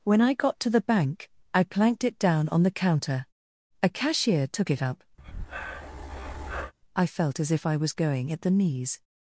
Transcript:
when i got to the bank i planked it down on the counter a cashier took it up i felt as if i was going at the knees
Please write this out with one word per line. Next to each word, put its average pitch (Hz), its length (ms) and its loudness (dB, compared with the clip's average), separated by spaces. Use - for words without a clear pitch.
when 208 160 4
i 247 140 4
got - 280 -2
to 233 100 0
the 226 100 4
bank 175 480 0
i 185 100 4
planked 214 400 2
it 240 140 -2
down 160 320 2
on 170 140 4
the 185 80 4
counter 147 560 0
a 190 60 2
cashier 214 580 0
took - 240 -4
it 135 100 0
up 131 220 -4
i 185 100 2
felt 156 340 -2
as 156 120 -2
if 160 160 -2
i 156 100 0
was 151 160 -2
going 143 380 -2
at 160 100 -8
the 185 100 0
knees 156 500 -2